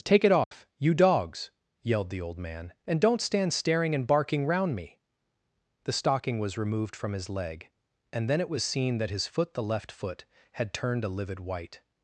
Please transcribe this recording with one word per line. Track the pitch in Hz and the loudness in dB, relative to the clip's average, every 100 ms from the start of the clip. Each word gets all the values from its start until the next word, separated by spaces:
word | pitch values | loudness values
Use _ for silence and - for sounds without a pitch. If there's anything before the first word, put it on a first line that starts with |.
"Take | - 202 | 6 6
it | 202 | 8
off, | 175 117 - - _ | 4 2 -6 -20 _
you | 143 | 2
dogs!" | 165 185 156 82 - - _ _ _ | 6 6 6 0 -10 -18 _ _ _
yelled | 113 107 92 | 0 0 0
the | 95 | -4
old | 85 85 | -6 -6
man, | 85 82 85 _ - | -8 -8 -12 _ -4
"and | 160 | 4
don't | 214 240 | 4 4
stand | - 202 185 | 0 0 0
staring | - - 165 165 | 0 0 0 2
and | 147 123 | 0 2
barking | 147 143 147 143 | 2 2 0 0
round | 180 190 107 | 0 0 -2
me." | 80 _ _ _ _ _ _ _ _ _ | -6 _ _ _ _ _ _ _ _ _
The | - | -6
stocking | - 151 135 - 113 | -2 0 0 0 -2
was | 104 104 | -2 -2
removed | 104 110 110 - | -2 -2 -4 -4
from | 104 | -6
his | 98 90 | -6 -6
leg, | 98 87 82 - _ _ _ _ | -6 -6 -8 -16 _ _ _ _
and | 120 113 | -4 0
then | 151 | 0
it | 175 | 0
was | 143 | -4
seen | - 139 127 117 | -2 0 0 0
that | 107 | -2
his | 98 - | -2 -4
foot | - 170 | -2 -2
the | - | -2
left | 107 110 - | -2 -4 -4
foot | - 98 90 - _ _ | -8 -8 -8 -16 _ _
had | - 110 | -6 -6
turned | - 123 123 | -2 -2 -2
a | 104 | -2
livid | 95 95 95 | -4 -4 -6
white. | 90 90 87 - _ _ | -6 -8 -8 -18 _ _